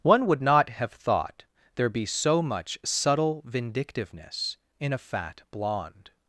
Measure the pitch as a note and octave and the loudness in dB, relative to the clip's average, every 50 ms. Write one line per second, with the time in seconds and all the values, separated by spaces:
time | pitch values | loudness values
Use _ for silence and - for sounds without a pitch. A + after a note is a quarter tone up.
0 | - D#3 G#3 B3 C4 G3+ D#3 C3+ C3+ C#3 C#3+ D3 C#3+ - A#2 - B2 A2 - - | 8 6 6 6 6 2 2 2 4 4 6 6 4 2 -2 -6 -6 -6 -6 -6
1 | - B2 G#2+ F2 D#2 - _ - - _ _ _ _ _ _ - B2 A#2+ G2+ A#2+ | 0 0 2 2 0 -4 _ -18 -20 _ _ _ _ _ _ -2 -2 0 0 -2
2 | G#2+ - - - - D#3 D#3 E3+ E3 C#3+ A2 F2+ - - - - - - - - | -4 -4 -4 -2 0 2 2 2 0 -2 -4 -6 -6 -8 -12 -8 -6 -4 -4 0
3 | - C#3+ C#3+ D3+ D#3 D#3 D#3 D#3 D3 B2 A#2 B2+ A#2+ A#2 G#2+ C3 C#3 - - B2 | 2 2 2 2 2 0 -2 -4 -10 -6 -4 -4 -4 -2 -4 -6 -6 -4 -6 -8
4 | G#2 - - D#2+ D#2 - - - - - - _ _ _ _ _ D3 C#3+ C#3 B2 | -8 -6 -10 -18 -16 -14 -10 -8 -6 -8 -8 _ _ _ _ _ -4 -4 -4 -4
5 | - - - G2 F2 D#2+ - - _ _ - G#2 G#2 G#2 G#2+ G2+ E2+ D2+ - G2+ | -6 -6 -6 -6 -6 -6 -12 -16 _ _ -8 -4 -4 -2 -2 -4 -6 -8 -14 -20
6 | F#2+ - _ _ _ | -20 -20 _ _ _